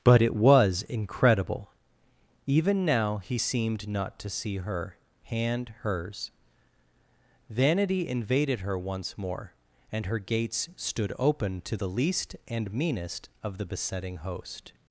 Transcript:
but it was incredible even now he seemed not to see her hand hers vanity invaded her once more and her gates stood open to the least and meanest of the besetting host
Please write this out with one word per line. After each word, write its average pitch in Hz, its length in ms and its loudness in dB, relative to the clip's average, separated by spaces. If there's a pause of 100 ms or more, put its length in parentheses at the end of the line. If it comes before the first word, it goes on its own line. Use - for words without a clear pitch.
but 123 180 10
it 107 140 4
was 104 540 6
incredible 107 840 0 (760)
even 180 380 2
now 110 380 0
he 123 140 -4
seemed 110 540 -2
not 98 300 -4
to 101 100 -8
see 98 280 -6
her 92 380 -4 (280)
hand 117 580 -4
hers 95 500 -4 (1160)
vanity 175 580 2
invaded 123 540 0
her 98 160 -2
once 92 400 -4
more 90 340 -6 (400)
and 110 140 -4
her 107 140 -2
gates 113 580 -4
stood - 420 -2
open 104 420 0
to - 140 -4
the 98 160 -2
least 131 460 -2 (120)
and 113 240 -4
meanest 110 580 -4 (140)
of 98 140 -6
the 101 80 -4
besetting 92 520 -6
host - 560 -8 (180)